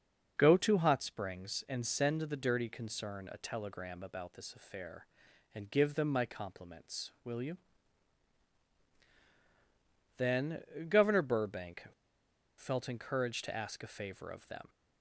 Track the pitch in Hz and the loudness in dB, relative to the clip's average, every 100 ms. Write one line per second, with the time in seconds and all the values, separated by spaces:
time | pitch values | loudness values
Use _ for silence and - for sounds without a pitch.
0 | _ _ _ - 147 185 - 202 160 135 | _ _ _ 6 8 10 6 4 6 4
1 | - - 98 92 95 - - 127 117 - | 0 -6 -6 -6 -8 -8 -4 -4 -2 2
2 | 143 160 151 143 127 120 117 - 110 - | 2 2 -2 0 2 2 0 -4 -6 -6
3 | 104 101 95 - - 117 104 92 90 90 | -6 -6 -8 -10 -6 -6 -6 -6 -8 -8
4 | 92 95 90 - - - - 98 87 87 | -8 -8 -10 -12 -16 -16 -12 -10 -8 -12
5 | - _ - - _ 107 104 139 147 147 | -18 _ -20 -20 _ -12 -2 2 2 2
6 | 151 131 120 - 98 - 87 80 - - | 0 0 -2 -4 -10 -10 -14 -14 -12 -10
7 | - _ 120 117 135 180 _ _ _ _ | -10 _ -8 -6 -6 -8 _ _ _ _
8 | _ _ _ _ _ _ _ _ _ _ | _ _ _ _ _ _ _ _ _ _
9 | _ _ _ _ _ _ _ _ _ _ | _ _ _ _ _ _ _ _ _ _
10 | _ - 127 127 147 165 - 147 165 208 | _ -2 0 2 0 -6 -10 -10 4 6
11 | 208 202 135 113 104 92 87 85 101 _ | 8 4 4 2 2 -4 -8 -12 -18 _
12 | _ _ _ _ _ - - 127 - 120 | _ _ _ _ _ -14 -4 -2 -2 -8
13 | - 135 123 117 - 110 104 - 110 - | -2 0 0 -2 -4 -4 -6 -8 -12 -6
14 | 101 92 87 90 - - - _ _ _ | -8 -6 -10 -12 -10 -12 -12 _ _ _